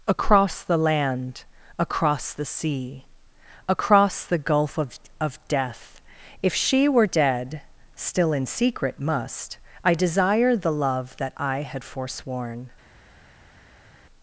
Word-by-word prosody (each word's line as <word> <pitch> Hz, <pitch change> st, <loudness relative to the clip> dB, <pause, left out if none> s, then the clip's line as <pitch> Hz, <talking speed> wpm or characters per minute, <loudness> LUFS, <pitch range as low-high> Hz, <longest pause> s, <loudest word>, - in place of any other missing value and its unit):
Across 195 Hz, -1 st, +4 dB
the 170 Hz, -2 st, +1 dB
land, 135 Hz, -5 st, 0 dB, 0.3 s
across 150 Hz, -3 st, 0 dB
the 150 Hz, -, -6 dB
sea, 135 Hz, -3 st, -5 dB, 0.6 s
across 200 Hz, +1 st, +4 dB
the 175 Hz, -, 0 dB
gulf 150 Hz, 0 st, 0 dB
of 145 Hz, -5 st, -4 dB, 0.2 s
of 155 Hz, -4 st, -3 dB
death, 130 Hz, -6 st, -3 dB, 0.4 s
if 185 Hz, -2 st, +1 dB
she 270 Hz, +2 st, +4 dB
were 245 Hz, -6 st, +6 dB
dead, 145 Hz, -, +1 dB, 0.3 s
still 170 Hz, -4 st, 0 dB
in 135 Hz, -2 st, -1 dB
secret 230 Hz, -, -1 dB
must 145 Hz, -3 st, -4 dB, 0.3 s
I 175 Hz, -, +6 dB
desire 195 Hz, +8 st, +3 dB
the 170 Hz, -5 st, -1 dB
love 135 Hz, -3 st, -2 dB
that 135 Hz, -1 st, -5 dB
I 140 Hz, -2 st, -2 dB
had 135 Hz, -3 st, -8 dB
forsworn. 125 Hz, -2 st, -8 dB
150 Hz, 120 wpm, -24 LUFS, 130-180 Hz, 0.6 s, were